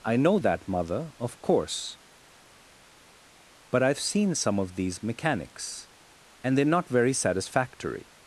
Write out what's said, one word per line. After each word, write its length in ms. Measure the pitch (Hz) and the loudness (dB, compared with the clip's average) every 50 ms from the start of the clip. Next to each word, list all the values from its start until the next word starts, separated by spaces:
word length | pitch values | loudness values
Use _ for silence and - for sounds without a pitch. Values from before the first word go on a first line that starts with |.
| - | 0
"I 120 | 113 117 | 0 2
know 240 | 123 143 170 208 | 4 4 4 4
that, 300 | 202 120 101 85 85 - | 4 2 2 0 0 -2
mother, 440 | - 92 90 85 85 - 120 165 156 - - | -4 -2 -2 -2 -2 -4 -6 -6 -8 -10 -8
of 200 | 120 117 - - | -8 -8 -8 -6
course; 560 | - - 175 113 78 - - - - - - - - - - - - - - - - - - - - - - - - - - - - - - - - - - - - - - - - - | 0 2 2 2 2 -2 -6 -10 -10 -12 -14 -18 -20 -20 -20 -20 -20 -20 -20 -20 -20 -20 -20 -20 -20 -20 -20 -20 -20 -20 -20 -20 -20 -20 -20 -20 -20 -20 -20 -20 -20 -20 -20 -20 -8 0
but 120 | - 127 | 2 2
I've 180 | 127 131 143 - | 4 2 2 0
seen 340 | - - - 202 208 196 160 | -4 -2 0 0 2 2 0
some 240 | - - 110 101 101 | 0 0 0 0 0
of 180 | 98 90 92 | -2 -2 -2
these 260 | 98 92 92 87 - | -2 -2 -2 -4 -4
mechanics, 880 | - 110 117 - - 160 139 92 71 - - - - - - - - - - - - - - - - - - - | -6 -6 -6 -2 -2 -2 -2 -2 -6 -10 -14 -14 -12 -12 -12 -14 -16 -20 -20 -20 -20 -20 -20 -20 -20 -20 -20 -6
and 140 | - 131 131 | -2 0 2
they're 80 | 135 143 | 4 4
not 240 | 151 165 180 170 - | 4 2 2 0 2
very 240 | 127 123 120 127 | 2 4 4 4
satisfactory. 1000 | 135 - - 98 87 95 - - - 131 127 - - - - 78 57 - - - - - - | 2 0 0 0 0 0 -4 -2 -2 -2 -2 -2 -6 -8 -8 -8 -8 -8 -12 -16 -20 -20 -20